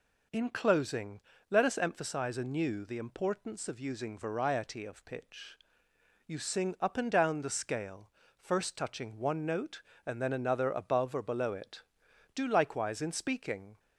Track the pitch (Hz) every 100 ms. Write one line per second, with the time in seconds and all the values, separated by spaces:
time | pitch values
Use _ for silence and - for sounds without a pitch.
0 | _ _ _ 220 240 - 233 170 131 123
1 | 101 101 _ - _ 208 262 - 175 -
2 | 143 147 123 123 127 143 156 101 101 117
3 | 117 - 190 202 220 220 - 120 135 117
4 | 117 104 110 110 135 131 107 117 104 -
5 | - - - - - - _ _ _ _
6 | _ _ - 151 - 196 185 175 190 -
7 | 240 196 160 151 143 - - 120 98 95
8 | 104 _ - _ - 180 - - 135 -
9 | 113 110 131 156 156 165 285 - - -
10 | - 120 131 131 127 127 131 - - 127
11 | 127 135 104 120 123 95 - - _ _
12 | _ - _ - 269 202 151 127 107 110
13 | 156 - - 262 - 101 98 107 _